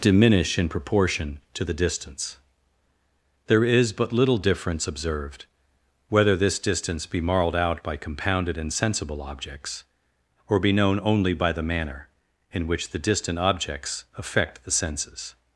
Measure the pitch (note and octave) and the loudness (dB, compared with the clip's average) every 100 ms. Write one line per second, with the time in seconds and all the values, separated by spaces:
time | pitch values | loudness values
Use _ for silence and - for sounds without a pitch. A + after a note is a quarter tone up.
0 | G#2 G2 A2+ G2 E2 - E2+ F2 - G#2 | 6 6 6 6 2 0 -2 -4 -2 0
1 | F#2 - D2+ C#2+ _ - F2+ D#2+ E2+ - | 0 -2 -6 -10 _ -8 -6 0 -2 -2
2 | - C#2 - - _ _ _ _ _ _ | -10 -12 -12 -14 _ _ _ _ _ _
3 | _ _ _ _ - A2 A#2+ B2 A#2 G2 | _ _ _ _ 2 4 6 4 2 0
4 | A2+ A#2 C3 A#2+ F#2+ F2 - E2 - C#2+ | 0 2 4 4 2 0 -2 -4 -4 -4
5 | E2 D2+ D2 - - _ _ _ _ _ | -4 -4 -8 -14 -20 _ _ _ _ _
6 | _ G#2+ G#2 F#2 G2 - - E2+ - D#2+ | _ 4 6 4 2 2 -2 -2 -4 -6
7 | - F#2 E2+ F#2 E2+ E2+ E2+ E2 - D2+ | -4 -2 0 2 2 2 0 -2 -6 -8
8 | - D2+ G2 F#2 F2 D#2+ D#2 - A2+ G#2 | -8 -6 -2 -2 -2 -4 -6 -2 -2 -2
9 | D2+ D2 C#2 D2 - D2 - - _ _ | -6 -8 -10 -12 -12 -12 -12 -14 _ _
10 | _ _ _ _ - G#2 G2+ G2+ G2 G2 | _ _ _ _ 0 2 4 4 4 2
11 | G2+ G#2+ F#2 E2+ F2 E2 D#2+ E2+ D#2 C#2 | 2 2 2 2 0 0 -2 -2 -4 -10
12 | - _ _ _ _ F#2+ E2 E2+ - E2 | -18 _ _ _ _ -6 -2 -4 -4 -4
13 | D#2 G2+ - E2+ F#2 F#2 - C#2+ - - | -2 -2 -2 0 0 0 -6 -8 -10 -12
14 | - - - - F2 - - - E2+ D2 | -12 -14 -2 0 0 -6 -4 -2 -2 -6
15 | - - - _ _ | -10 -12 -16 _ _